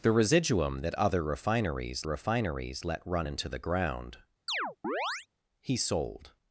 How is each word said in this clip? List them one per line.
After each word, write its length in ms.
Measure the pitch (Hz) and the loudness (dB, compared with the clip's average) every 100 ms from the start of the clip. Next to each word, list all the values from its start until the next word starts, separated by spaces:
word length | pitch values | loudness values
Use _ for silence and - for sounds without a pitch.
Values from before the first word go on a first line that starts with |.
The 80 | 113 | 6
residuum 680 | 110 107 165 160 104 71 67 | 6 6 4 4 2 2 0
that 140 | 80 | -2
other 260 | - 101 90 | 2 2 2
refineries 840 | 76 73 104 117 98 67 62 65 | 0 -2 0 2 0 -2 -4 -6
refineries 840 | 76 73 - 120 101 69 64 69 85 | -4 -2 0 0 0 -2 -6 -6 -4
let 200 | 80 - | -4 -2
run 220 | 87 | -2
into 240 | 73 69 78 | 0 -4 -6
the 80 | 64 | -6
ground, 600 | - 90 85 62 60 - _ _ - - 719 494 330 523 831 988 - _ _ _ | 0 0 0 -2 -8 -14 _ _ -8 -4 -4 -6 -4 -2 -2 -6 -12 _ _ _
he 160 | - 120 | -4 -2
sold. 560 | - 90 62 50 - _ _ | 0 -2 -2 -8 -18 _ _